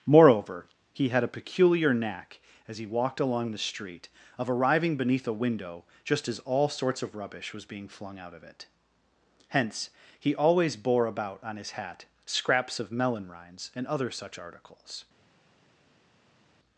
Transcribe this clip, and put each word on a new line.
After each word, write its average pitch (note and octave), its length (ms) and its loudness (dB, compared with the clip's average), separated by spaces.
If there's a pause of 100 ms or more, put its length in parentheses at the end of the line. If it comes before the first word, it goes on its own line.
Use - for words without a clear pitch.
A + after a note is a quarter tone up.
Moreover, A#2 600 8 (260)
he C3+ 160 -2
had A#2+ 140 2
a A#2+ 140 -6
peculiar E3+ 560 2
knack, G#2+ 460 -4 (280)
as A2 100 -12
he A2 80 -8
walked A#2+ 340 -4
along A#2+ 320 -2
the G#2 60 -8
street, F2+ 520 -10 (280)
of B2+ 120 -4
arriving C#3+ 480 2
beneath B2+ 300 0
a A#2 60 -2
window G2+ 520 -4 (180)
just - 240 -2
as G#2+ 120 -6
all C#3 300 0
sorts C3 340 -4
of A2+ 100 -10
rubbish G2 400 -12
was G#2 120 -14
being G2+ 220 -12
flung G2 300 -14
out F2+ 160 -14
of E2 100 -20
it; - 220 -20 (840)
hence A#2 420 -2 (260)
he D3 160 0
always D#3 440 4
bore A#2+ 280 2
about G#2 380 -6
on G#2+ 140 -8
his G2+ 140 -12
hat F#2 340 -12 (200)
scraps - 540 0
of A2+ 140 -6
melon A#2 340 -2
rinds, F2 480 -16
and B2+ 120 -6
other C3+ 220 -4
such - 280 -12
articles. - 680 -16 (1700)